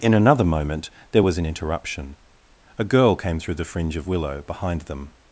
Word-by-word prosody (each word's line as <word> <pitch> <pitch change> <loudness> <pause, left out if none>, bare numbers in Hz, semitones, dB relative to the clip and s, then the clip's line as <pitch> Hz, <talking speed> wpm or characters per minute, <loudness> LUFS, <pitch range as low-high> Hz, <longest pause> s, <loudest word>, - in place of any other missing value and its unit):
In 115 -1 +5
another 130 +8 +7
moment 80 -1 -1 0.2
there 110 - +6
was 95 -3 +3
an 85 - -1
interruption. 70 -3 -6 0.6
A 110 - -1
girl 120 -2 +6
came 85 -4 -4
through 80 - -6
the - - -5
fringe 80 -1 -4
of 85 - -9
willow 75 -6 -3
behind 85 +1 -5
them. 70 -3 -12
85 Hz, 190 wpm, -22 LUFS, 75-100 Hz, 0.6 s, another